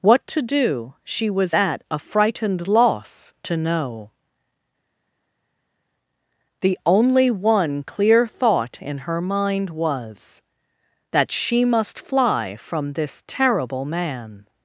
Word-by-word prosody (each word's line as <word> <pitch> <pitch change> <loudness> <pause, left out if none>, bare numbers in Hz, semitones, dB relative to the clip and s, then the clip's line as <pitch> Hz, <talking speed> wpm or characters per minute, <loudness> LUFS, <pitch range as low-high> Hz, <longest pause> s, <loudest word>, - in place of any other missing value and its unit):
What 225 +7 +6
to 310 - 0
do, 225 - -1
she 220 -1 -1
was 190 -3 0
at 200 -5 +2
a 155 - -2
frightened 210 -1 -1
loss 230 +4 +1
to 170 - -3
know: 140 -10 -3 2.5
the 185 -1 +1
only 250 +9 +5
one 190 -10 +1
clear 225 - +4
thought 215 - 0
in 140 -2 -8
her 165 +1 -3
mind 195 +1 -1
was, 140 - -5 0.7
that - - +2
she 240 +1 +2
must 230 -3 0
fly 245 - 0
from 145 +2 -6
this 150 -1 -5
terrible 135 - 0
man. 125 - -6
185 Hz, 115 wpm, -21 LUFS, 145-225 Hz, 2.5 s, What